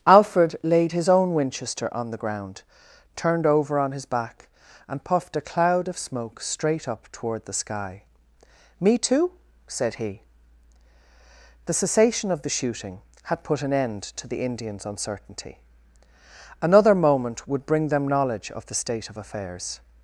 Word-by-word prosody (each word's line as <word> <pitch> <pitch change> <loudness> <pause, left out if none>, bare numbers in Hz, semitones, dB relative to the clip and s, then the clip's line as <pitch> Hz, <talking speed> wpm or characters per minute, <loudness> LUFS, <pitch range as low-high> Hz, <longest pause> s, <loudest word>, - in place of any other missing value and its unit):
Alfred 185 -3 +8
laid 165 0 +3
his 175 0 -1
own 185 -2 +5
Winchester 130 -4 -2
on 120 0 -5
the 115 - -7
ground, 105 -3 -7 0.5
turned 165 -1 0
over 150 -1 +3
on 140 -1 +1
his 135 -1 -8
back, 120 -2 -5 0.4
and 135 0 -8
puffed 180 -3 -1
a 150 - -1
cloud 175 +4 +1
of 180 - -6
smoke 115 -3 -7
straight 155 -1 -2
up 115 -2 -8
toward 115 -2 -6
the 100 - -2
sky. 100 -2 -9 0.8
"Me, 210 +7 +5
too," 290 +10 +2 0.3
said - - -3
he. 105 -4 -8 1.4
The 170 - -2
cessation 220 +3 +3
of 170 -5 -2
the 145 - -6
shooting 110 -8 -4 0.2
had 170 - -3
put 150 -2 -1
an 140 -1 -2
end 125 -7 -1
to - - -10
the - - -5
Indians' 110 -5 -6
uncertainty. 105 0 -8 1.0
Another 205 +5 +8
moment 140 -9 +2
would 140 -1 -4
bring 155 0 +2
them 145 -1 +1
knowledge 135 -7 0
of - - -12
the - - -9
state 115 -3 -3
of 105 0 -14
affairs. 90 -9 -8
140 Hz, 155 wpm, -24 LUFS, 110-170 Hz, 1.4 s, Alfred